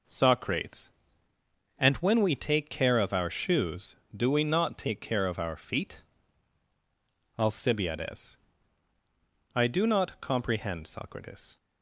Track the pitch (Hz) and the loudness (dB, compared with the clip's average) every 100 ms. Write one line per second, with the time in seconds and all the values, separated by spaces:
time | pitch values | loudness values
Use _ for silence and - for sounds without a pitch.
0 | _ - 131 123 - 85 - - - _ | _ 4 6 6 2 -2 -4 -12 -18 _
1 | _ _ _ _ _ _ _ _ 135 131 | _ _ _ _ _ _ _ _ 2 4
2 | 180 233 196 139 - 151 147 - 127 120 | 2 4 2 0 0 -2 -2 0 2 4
3 | 98 95 87 - - 175 87 85 - - | 2 0 -2 -4 0 0 0 -4 -12 -16
4 | _ 101 123 147 151 160 156 - 127 104 | _ -2 0 2 2 0 0 -4 -6 -6
5 | - 110 95 82 85 78 - 127 190 - | -2 0 0 0 -4 -6 -6 -6 -6 -14
6 | _ _ _ _ _ _ _ _ _ _ | _ _ _ _ _ _ _ _ _ _
7 | _ _ _ - 110 - - 107 87 78 | _ _ _ 0 0 2 0 0 -2 -2
8 | 82 - - - _ _ _ _ _ _ | -6 -8 -16 -18 _ _ _ _ _ _
9 | _ _ _ _ _ 123 120 147 226 208 | _ _ _ _ _ 0 2 2 2 2
10 | 180 - - 127 120 110 104 85 78 - | 0 -6 -2 -2 0 -2 -2 -6 -8 -10
11 | - - - - - - _ _ | -10 -12 -14 -16 -18 -20 _ _